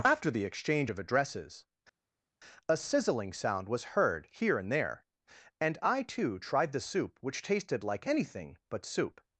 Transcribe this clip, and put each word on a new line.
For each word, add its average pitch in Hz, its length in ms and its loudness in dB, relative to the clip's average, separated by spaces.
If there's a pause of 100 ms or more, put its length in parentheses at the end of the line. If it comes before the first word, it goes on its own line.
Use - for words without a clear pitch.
After 254 280 4
the 107 140 0
exchange 143 460 0
of 95 80 -4
addresses, 98 680 -2 (1040)
a 160 80 4
sizzling 151 560 2
sound 98 380 -2
was - 260 -2
heard 95 380 4
here 185 260 2
and 92 80 -4
there, 110 380 -2 (560)
and 160 200 0
I 247 220 0
too 127 380 -2
tried 143 320 0
the 131 80 -2
soup - 400 -4
which 131 200 -6
tasted 147 440 -2
like 104 200 -4
anything 135 540 -2 (100)
but 110 160 -6
soup. - 360 -2 (180)